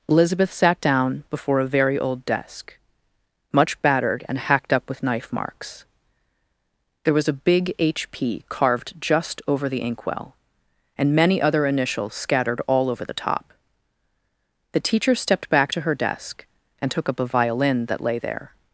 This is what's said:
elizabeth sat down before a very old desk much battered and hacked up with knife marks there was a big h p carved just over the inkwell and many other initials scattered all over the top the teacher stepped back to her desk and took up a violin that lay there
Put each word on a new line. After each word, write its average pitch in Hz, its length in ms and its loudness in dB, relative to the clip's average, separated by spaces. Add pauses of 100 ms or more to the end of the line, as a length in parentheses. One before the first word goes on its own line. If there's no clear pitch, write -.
elizabeth 170 420 4
sat 175 300 2
down 135 480 2
before 139 300 0
a 135 80 0
very 135 300 2
old 127 280 -4
desk - 520 -6 (760)
much 143 280 2
battered 127 460 2
and 135 100 -4
hacked - 360 2
up - 160 0
with - 140 -6
knife 123 280 -2
marks - 540 -10 (1200)
there 156 100 2
was 147 140 2
a 139 160 -4
big 180 360 2
h 160 320 -2
p 120 380 -6
carved 123 500 0
just - 480 -2
over 139 220 -2
the 131 120 -4
inkwell - 540 -6 (640)
and 143 180 2
many 175 260 4
other 151 240 2
initials 127 480 -2
scattered 120 540 -2
all 131 220 2
over 120 160 -6
the - 80 -10
top - 400 -6 (1200)
the 160 60 0
teacher 220 360 0
stepped - 340 -2
back 143 220 4
to 160 100 -4
her 151 140 -2
desk - 500 -6 (360)
and 135 100 -2
took - 180 -2
up 127 100 -6
a 127 60 0
violin 120 600 0
that - 160 -4
lay 117 180 -2
there 110 340 -8 (200)